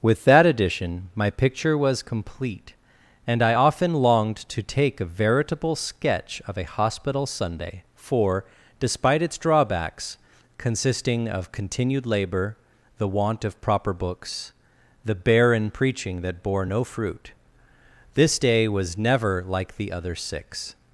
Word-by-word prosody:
With 115 -1 +3
that 150 +6 +10
addition, 95 - 0
my 105 -1 0
picture 130 +7 +1
was 135 -4 +1
complete; 110 0 -8 0.5
and 120 0 +2
I 115 0 +5
often 155 +7 +4
longed 115 -7 +3
to 115 - -5
take 135 +4 0
a - - -2
veritable 140 - 0
sketch - - -3
of - - -8
a - - -4
Hospital 135 +6 -2
Sunday, 90 -8 -6 0.2
for, 100 -7 0 0.3
despite 155 +3 +2
its 170 - -2
drawbacks, 145 - +1 0.4
consisting 120 0 -1
of 95 -4 -6
continued 125 +6 -2
labor, 100 -1 -1 0.4
the 105 -3 -2
want 105 +3 -1
of 105 -4 -5
proper 100 -1 0
books, 90 0 -7 0.5
the 110 -1 -2
barren 115 +2 +4
preaching 130 -8 -2
that 90 -1 -7
bore 100 -2 -1
no 105 +7 -1
fruit, - - -7 0.8
this 150 +1 +5
day 115 -6 +4
was 95 -4 -3
never 110 -6 +1
like 95 0 -5
the 100 -1 -6
other 90 -1 -6
six. - - -8
110 Hz, 140 wpm, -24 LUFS, 95-130 Hz, 0.8 s, that